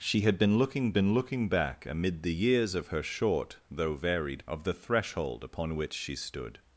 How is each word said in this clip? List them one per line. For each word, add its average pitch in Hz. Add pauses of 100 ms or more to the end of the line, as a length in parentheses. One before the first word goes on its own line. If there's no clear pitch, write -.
She -
had 101
been 104
looking 131
been 98
looking 123
back 80
amid 82
the 87
years 113
of 85
her 78
short - (120)
though 78
varied 73
of 78
the 87
threshold 78
upon 80
which 76
she -
stood. 62 (160)